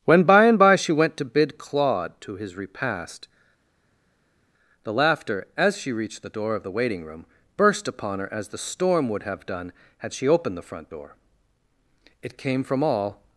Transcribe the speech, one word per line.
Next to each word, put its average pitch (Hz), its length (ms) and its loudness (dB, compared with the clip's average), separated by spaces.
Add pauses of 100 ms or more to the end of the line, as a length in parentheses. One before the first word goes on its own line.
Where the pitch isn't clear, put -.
When 170 180 8
by 196 220 8
and 233 120 6
by 190 200 8
she - 140 -4
went 156 260 2
to 147 80 -4
bid 147 320 0
Claude 120 640 -2
to 107 140 -12
his 95 200 -10
repast, 95 720 -8 (1600)
the 110 100 -8
laughter, 131 540 -2 (100)
as 196 200 0
she - 140 -8
reached 110 300 -8
the 101 80 -12
door 110 260 -4
of 95 80 -8
the 98 100 -10
waiting 104 320 -4
room, 78 220 -16 (300)
burst 202 320 2
upon 98 320 -6
her 98 120 -8
as 107 180 -8
the - 80 -12
storm 175 500 -2
would 104 140 -4
have 98 240 -8
done 87 260 -10 (260)
had 113 140 -10
she - 160 -4
opened 143 300 2
the 82 40 -10
front 80 280 -16
door. 73 280 -16 (1040)
It - 160 -14
came 131 260 -2
from 131 180 -2
all 104 400 -2 (160)